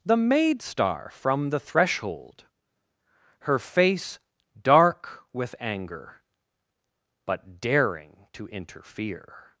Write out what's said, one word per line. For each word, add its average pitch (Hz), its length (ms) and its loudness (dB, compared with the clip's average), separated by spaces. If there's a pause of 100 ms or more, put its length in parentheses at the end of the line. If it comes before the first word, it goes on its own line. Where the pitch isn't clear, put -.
The 226 140 2
maid 269 460 2
star 92 480 -4
from 139 400 -2
the 147 80 -2
threshold, 95 840 -2 (960)
her 139 180 0
face 185 580 0 (420)
dark 165 720 4
with 123 280 -6
anger, 95 640 -10 (1040)
but 92 360 -8
daring 95 720 -2
to 107 140 -14
interfere. - 920 -12 (180)